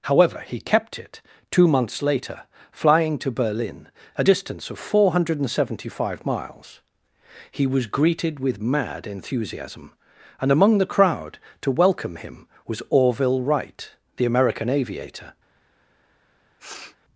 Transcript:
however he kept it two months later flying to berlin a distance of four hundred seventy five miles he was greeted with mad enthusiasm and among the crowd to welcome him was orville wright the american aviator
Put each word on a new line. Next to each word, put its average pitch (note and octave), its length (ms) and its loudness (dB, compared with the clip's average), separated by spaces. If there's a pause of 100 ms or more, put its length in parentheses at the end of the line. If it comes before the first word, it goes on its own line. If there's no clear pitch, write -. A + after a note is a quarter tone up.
however D3 380 4
he - 180 -10
kept - 380 0
it - 240 -16 (300)
two F3+ 160 6
months C3 340 2
later C#3+ 420 -2 (280)
flying D#3 480 2
to C3+ 120 -4
berlin A2 580 -4 (260)
a C#3 80 0
distance C#3 500 0
of G#2 80 -10
four G#3 320 2
hundred D3+ 400 0
seventy A#2 480 -4
five G2 260 -4
miles - 560 -8 (720)
he C#3 160 -2
was C3 200 0
greeted D#3+ 520 0
with B2 220 -2
mad G#2+ 460 -4
enthusiasm F#2 840 -8 (480)
and C#3 120 2
among G3+ 260 6
the F#3 140 0
crowd A#2+ 460 0 (220)
to C#3 100 0
welcome D#3 440 0
him - 320 -14 (180)
was A2 160 -6 (100)
orville B2+ 520 2
wright - 480 -4 (260)
the B2 80 0
american A#2+ 440 2
aviator G#2 680 -6 (1800)